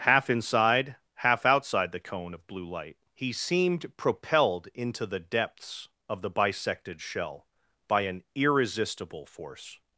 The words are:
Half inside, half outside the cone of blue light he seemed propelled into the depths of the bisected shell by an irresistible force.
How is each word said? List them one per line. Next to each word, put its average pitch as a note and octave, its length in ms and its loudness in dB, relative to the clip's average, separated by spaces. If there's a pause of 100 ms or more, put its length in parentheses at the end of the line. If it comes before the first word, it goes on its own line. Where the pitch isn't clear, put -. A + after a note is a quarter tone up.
Half C3 300 4
inside, A#2+ 640 2 (180)
half B2 320 0
outside A#2 460 4
the F2+ 80 -8
cone F2 360 -8
of E2+ 140 -16
blue F#2+ 180 -8
light E2 300 -10 (180)
he B2+ 200 -6
seemed F3+ 640 0
propelled A2+ 760 2
into A#2+ 320 -6
the F#2+ 140 -6
depths - 720 -6 (200)
of G2+ 120 -6
the G2 100 -4
bisected G2 720 -2
shell D2 460 -8 (420)
by G2+ 140 4
an F#2 200 -4 (100)
irresistible A2 920 0
force. - 560 -16 (160)